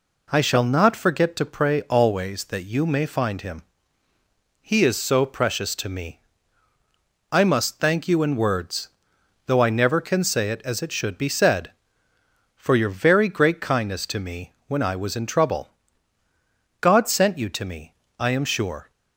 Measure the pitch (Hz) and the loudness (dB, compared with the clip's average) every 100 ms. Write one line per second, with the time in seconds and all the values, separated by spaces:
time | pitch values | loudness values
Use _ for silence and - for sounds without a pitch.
0 | _ _ _ 147 143 127 120 139 214 - | _ _ _ -2 2 2 2 4 2 2
1 | 185 143 170 - 143 - 143 147 - 123 | -2 2 0 0 -8 -2 0 0 2 4
2 | 117 98 92 98 - 98 95 120 160 139 | 4 2 -6 -8 -8 -8 -4 -2 0 -2
3 | 151 - 120 95 98 80 _ _ _ _ | -2 -2 -2 -4 -8 -12 _ _ _ _
4 | _ _ _ _ _ _ _ 220 151 107 | _ _ _ _ _ _ _ 2 2 2
5 | - 131 135 - 117 - 98 - 101 92 | 0 2 0 0 -2 -2 -6 -8 -8 -8
6 | 85 - _ _ _ _ _ _ _ _ | -10 -14 _ _ _ _ _ _ _ _
7 | _ _ _ 165 196 131 - - 151 165 | _ _ _ 2 4 2 -2 -2 0 0
8 | 170 170 151 127 110 92 87 - - _ | 0 0 0 0 0 0 -4 -10 -10 _
9 | _ _ _ _ - 127 117 113 123 165 | _ _ _ _ 0 2 4 4 2 2
10 | 165 185 180 - 104 113 - 120 160 - | 0 -2 0 -2 -2 -6 -6 -8 -6 -6
11 | 107 92 139 - 190 95 - _ _ _ | -6 -4 -6 2 2 2 -6 _ _ _
12 | _ _ _ _ _ _ - 127 107 92 | _ _ _ _ _ _ 0 2 2 2
13 | 156 190 214 - 151 165 - 127 104 95 | 4 4 2 2 0 0 -2 -2 -2 -6
14 | - 107 90 87 90 _ _ 143 101 95 | -6 -6 -6 -10 -12 _ _ -4 -2 -4
15 | 101 117 113 - 156 80 - _ _ _ | -6 -6 -4 0 0 -2 -8 _ _ _
16 | _ _ _ _ _ _ _ _ 175 208 | _ _ _ _ _ _ _ _ 4 4
17 | 226 - 196 165 107 - 95 85 76 _ | 2 0 0 0 -6 -6 -8 -10 -16 _
18 | _ - 120 127 143 - 98 73 - _ | _ -4 -2 0 -2 -2 -4 -6 -14 _
19 | _ | _